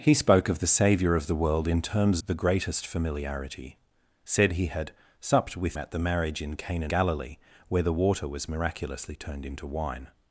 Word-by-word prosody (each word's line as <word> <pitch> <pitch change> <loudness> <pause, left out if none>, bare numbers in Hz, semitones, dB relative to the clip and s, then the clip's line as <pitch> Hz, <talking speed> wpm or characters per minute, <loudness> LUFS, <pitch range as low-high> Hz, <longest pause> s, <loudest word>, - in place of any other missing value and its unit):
He 150 -1 +7
spoke 100 -9 +6
of - - +1
the 90 -1 +4
Saviour 95 -4 +5
of 80 -4 0
the 85 - 0
world 80 0 0
in 85 0 +2
terms 100 -1 +1
the 90 - -1
greatest 90 +3 0
familiarity; 70 -5 -6 0.4
said 100 -3 +4
he 90 +1 -1
had 80 -2 -6 0.3
supped - - +1
with 85 -2 -4
at 75 - -8
the 85 - -5
marriage 85 -2 -1
in 75 0 -7
Canaan 80 -4 -5
Galilee, 80 -7 -1 0.3
where 90 -1 +1
the 85 0 +1
water 95 -2 +1
was 70 +2 -7
miraculously 80 +1 -5
turned 70 -1 -10
into 70 +2 -10
wine. 70 -4 -6
85 Hz, 185 wpm, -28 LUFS, 75-90 Hz, 0.4 s, He